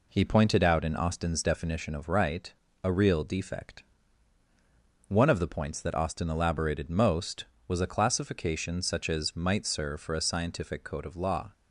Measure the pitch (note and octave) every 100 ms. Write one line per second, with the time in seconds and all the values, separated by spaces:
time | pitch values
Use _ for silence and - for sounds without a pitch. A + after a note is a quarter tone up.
0 | _ - F#2 A2 G#2+ G2 F2+ D#2+ D#2 D2
1 | F2 - E2+ E2 E2+ D#2+ E2 D#2+ - D2
2 | D2+ F#2+ E2+ D#2+ - _ _ _ F#2+ F#2
3 | G2+ E2 - F#2+ - G1+ - - _ _
4 | _ _ _ _ _ _ _ _ _ _
5 | _ G2 C#3+ G#2+ E2 - D2 - E2+ -
6 | D#2+ - E2 D#2+ E2+ D#2 D#2 D2 C#2+ E2+
7 | A#2 E2 - - - _ - F2 F2+ -
8 | A2 - C#3+ - F2 D#2+ - F2 - E2+
9 | - D#2+ D2+ E2+ F2+ G#2 - - D2 D2
10 | - D#2+ - F2 E2+ - E2 E2 - D2+
11 | D2 F2 F#2 E2 - _ _